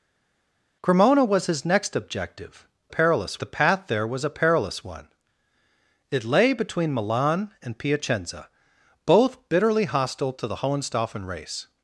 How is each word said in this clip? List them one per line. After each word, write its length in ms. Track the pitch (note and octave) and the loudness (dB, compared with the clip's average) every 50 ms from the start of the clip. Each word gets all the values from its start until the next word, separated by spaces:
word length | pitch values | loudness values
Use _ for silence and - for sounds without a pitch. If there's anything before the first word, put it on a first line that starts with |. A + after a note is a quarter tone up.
| _ _ _ _ _ _ _ _ _ _ _ _ _ _ _ _ | _ _ _ _ _ _ _ _ _ _ _ _ _ _ _ _
Cremona 440 | - - F3+ F3+ G3 B3 C#4+ C#4+ C4 | 0 2 4 6 6 6 6 4 4
was 220 | G3+ G3+ F#3+ - | 4 2 0 0
his 180 | - E3 C3+ - | 0 -4 -2 0
next 300 | E3 F#3 G3+ - - - | 0 0 0 0 -2 -6
objective 680 | A#2+ - - - G#2 F2 - _ - F2 - - - _ _ _ _ _ | -6 -6 -4 -8 -8 -8 -8 _ -16 -18 -18 -18 -20 _ _ _ _ _
perilous 540 | _ - - D#3+ E3+ E3 A#2+ F#2 D#2+ - | _ -2 0 2 2 2 0 -2 -6 -8
the 80 | - A#2 | -10 -10
path 400 | - - - D3 D#3+ G3 F#3+ - | -10 0 2 2 2 2 0 -2
there 220 | - A#2 G#2+ A2 | -4 -2 -2 -2
was 160 | A2+ B2+ C3 C#3+ | -2 -4 -4 -6
a 60 | D3 | -6
perilous 540 | - - E3 D#3+ E3+ D3+ G#2+ F2 - - - | -2 0 2 2 2 2 0 -2 -6 -10 -12
one; 240 | F#2+ E2 - D2+ _ _ _ _ _ _ _ _ _ _ _ _ _ _ _ _ _ _ _ _ _ | -12 -14 -14 -18 _ _ _ _ _ _ _ _ _ _ _ _ _ _ _ _ _ _ _ _ _
it 140 | C#3+ B2+ G#2+ | -6 -4 -2
lay 280 | A2+ C3+ F3 A3+ C4 | 0 2 4 4 4
between 400 | C4+ - G#3 - - F3 E3+ D#3 | 2 -2 -4 -4 -2 -2 -2 0
Milan 640 | C#3 A#2+ G#2 G#2 A2+ A#2+ C#3 D3+ D#3+ F#3 G#3+ G3+ _ _ | -2 -2 -2 -2 -2 0 0 0 0 -2 -4 -8 _ _
and 160 | - B2 A2+ | -12 -12 -12
Piacenza, 680 | _ - C#3+ C#3+ D3 - - B2+ G2+ F2 - - D#2 - _ _ _ _ _ _ _ _ _ _ _ _ | _ -2 -2 -2 -2 0 -2 -4 -4 -4 -10 -14 -16 -18 _ _ _ _ _ _ _ _ _ _ _ _
both 420 | - D#3+ G3+ B3+ B3+ - _ _ | 6 6 6 6 4 0 _ _
bitterly 360 | _ D#3+ F3+ G#3 A3+ G#3+ A3 G#3 | _ 0 2 2 2 2 0 -2
hostile 500 | C3+ - C#3 C3 B2+ - - C#3+ C3 C3 | 0 0 -2 -2 -2 -4 -4 -4 -4 -4
to 140 | - - | -6 -8
the 80 | A2 G2 | -8 -6
Hohenstaufen 720 | - - C3+ C#3+ C#3+ C3+ - - A#2 A#2 - - A2+ F#2+ | -4 -2 -2 -2 -2 -4 -4 -4 -4 -4 -4 -6 -10 -8
race. 420 | F#2 F2+ D#2+ C#2 - - - - _ _ _ | -8 -10 -10 -10 -12 -14 -14 -14 _ _ _